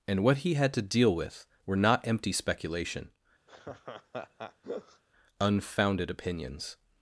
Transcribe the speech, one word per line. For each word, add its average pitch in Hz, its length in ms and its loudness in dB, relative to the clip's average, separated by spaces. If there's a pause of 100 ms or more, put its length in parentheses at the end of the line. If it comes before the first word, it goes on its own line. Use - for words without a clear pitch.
And 98 160 2
what 135 140 6
he 170 180 0
had 139 180 2
to 123 80 0
deal 107 340 4
with - 300 -6 (200)
were 95 100 0
not 107 320 4
empty 110 240 -2
speculation, - 800 -4 (2250)
unfounded 101 720 2
opinions. 87 680 -8 (240)